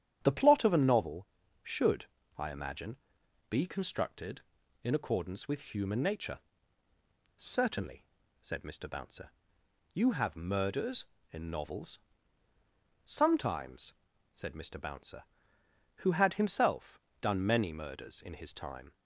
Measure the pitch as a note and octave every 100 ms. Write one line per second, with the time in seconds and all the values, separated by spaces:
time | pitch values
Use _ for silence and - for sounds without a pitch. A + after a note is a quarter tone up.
0 | _ _ C#3+ - C#4 C#4+ G#3+ E3+ C3+ A#2+
1 | D#2 D#2+ - _ _ _ - - B3+ -
2 | - _ _ - D2+ C#2+ C#2 C#2+ F2+ C3
3 | _ _ _ _ _ A#2 C#3+ - F#3 -
4 | E2+ - F2 C3+ _ _ _ _ B2 C#3+
5 | - G#2+ F2 G2 - C#3+ - G#2 G2 G#2+
6 | E3 G#3+ - - _ _ _ _ _ _
7 | _ _ _ _ - - B3+ - D#2+ B1+
8 | _ _ _ _ - C2+ D2+ - C#2+ C#2
9 | C2 - - _ _ _ _ _ _ E3
10 | B3 E3 G#2+ D#2+ F2 G2 G2 A2+ A#3 C4
11 | - _ _ D#2+ E2 D#2+ D2+ E2+ - -
12 | _ _ _ _ _ _ _ _ _ _
13 | - - D#4 E4 A#2 D#2+ C2 C2 - _
14 | _ _ _ - D#2+ D#2 D2+ - D2+ C#2
15 | - A#1 - _ _ _ _ _ _ _
16 | F#3+ E3+ F#3+ - G#3+ - A3 D2 - -
17 | _ _ A2 F#2+ F#2+ A#2 F#2 D#2 D2+ C2+
18 | - - F2 E2+ D#2+ - C#2+ C2 C2+ _